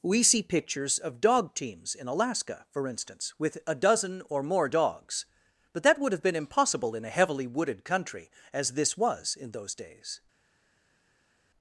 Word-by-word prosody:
We 210 +7 +3
see 225 0 +9
pictures 145 -7 0
of 120 - -9
dog 240 +1 +4
teams 100 - -6
in 125 - -13
Alaska, 225 - -2
for 140 -2 -4
instance, 125 -4 -7
with 155 +1 -3
a 160 - -1
dozen 195 -2 +2
or 140 -2 -2
more 180 +7 +1
dogs, 160 0 -1 0.5
but - - -7
that 300 +2 +8
would 270 -8 0
have 180 - -4
been 185 -3 +2
impossible 160 - +1
in 115 - -8
a 110 - -10
heavily 150 -8 +3
wooded 150 +7 -4
country 175 - -4 0.2
as 135 -3 -1
this 150 +3 +2
was 235 +4 -1
in - - -14
those - - -7
days. 425 -3 -12
165 Hz, 170 wpm, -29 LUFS, 140-225 Hz, 0.5 s, see